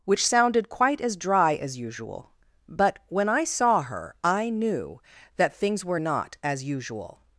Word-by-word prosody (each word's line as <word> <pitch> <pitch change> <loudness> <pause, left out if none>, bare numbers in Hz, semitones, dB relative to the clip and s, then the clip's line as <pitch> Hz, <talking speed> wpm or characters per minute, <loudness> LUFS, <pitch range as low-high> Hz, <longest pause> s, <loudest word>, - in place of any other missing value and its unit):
which 200 +1 +3
sounded 235 -2 +4
quite 265 +3 +1
as 240 -4 -2
dry 175 -3 +3
as 135 -3 -8
usual. 115 -2 -11 0.4
But 200 -1 +1
when 200 +4 0
I 305 +9 +2
saw 240 - +3
her 125 -1 -11
I 200 +7 +1
knew 225 -1 -3 0.4
that - - +2
things 205 -2 -2
were 180 -2 -2
not 155 -3 -3
as 140 -2 -3
usual. 125 -7 -8
195 Hz, 160 wpm, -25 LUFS, 145-225 Hz, 0.4 s, sounded